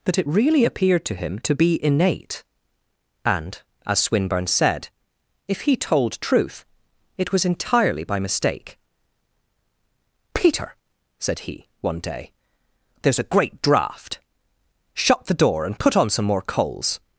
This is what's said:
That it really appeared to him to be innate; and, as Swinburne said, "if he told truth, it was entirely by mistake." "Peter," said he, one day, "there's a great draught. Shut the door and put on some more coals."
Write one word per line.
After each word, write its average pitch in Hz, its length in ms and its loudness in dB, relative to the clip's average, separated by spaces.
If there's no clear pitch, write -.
That 175 120 0
it 170 100 -2
really 233 400 2
appeared 185 420 2
to 98 80 -6
him 90 260 -4
to - 140 0
be 165 300 2
innate; 151 600 0
and, 92 360 -2
as 101 140 -2
Swinburne 95 480 0
said, 104 420 0
"if 196 140 -4
he 285 140 2
told 127 460 0
truth, - 440 0
it 185 140 -4
was 185 140 0
entirely 175 580 0
by 101 160 -4
mistake." - 580 -4
"Peter," - 420 0
said - 200 -4
he, - 280 -12
one 85 180 -2
day, 76 320 -10
"there's 135 160 2
a 120 60 -4
great - 380 0
draught. - 560 0
Shut - 320 0
the 180 80 0
door 85 300 2
and 101 140 -4
put - 180 2
on 123 140 2
some 107 140 -2
more 101 180 0
coals." - 580 -4